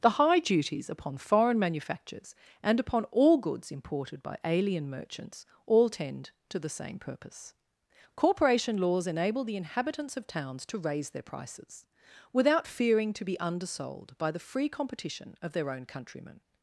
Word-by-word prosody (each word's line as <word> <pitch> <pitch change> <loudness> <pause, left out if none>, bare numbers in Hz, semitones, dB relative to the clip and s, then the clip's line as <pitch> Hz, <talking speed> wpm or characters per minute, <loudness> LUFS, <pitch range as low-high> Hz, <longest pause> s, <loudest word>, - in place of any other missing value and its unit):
The 235 - +8
high 305 +9 +6
duties 165 - 0
upon 140 -1 -8
foreign 225 - +4
manufactures, 165 -6 -4 0.3
and 215 +3 +4
upon 235 -4 0
all 295 +11 +7
goods 250 - -5
imported 140 -2 -8
by - - -8
alien 170 -2 0
merchants, 130 -1 -11 0.2
all 225 +2 +7
tend 150 - -8 0.2
to 190 - -4
the 155 -2 -6
same - - -8
purpose. - - -13 0.6
Corporation 275 - +4
laws 180 -1 +2
enable 185 +9 0
the 225 -4 -5
inhabitants 265 - -4
of 255 - -7
towns 135 -4 -7
to 225 - -6
raise 150 -4 -4
their - - -9
prices, - - -13 0.5
without 295 +6 +5
fearing 220 -3 +2
to - - -8
be 190 -1 -3
undersold 170 -7 -6
by 155 -1 -1
the 175 - -8
free 265 - -2
competition 255 - -7
of 170 - -7
their 160 -5 -2
own 130 -1 -7
countrymen. 125 -2 -14
190 Hz, 160 wpm, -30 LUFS, 155-245 Hz, 0.6 s, The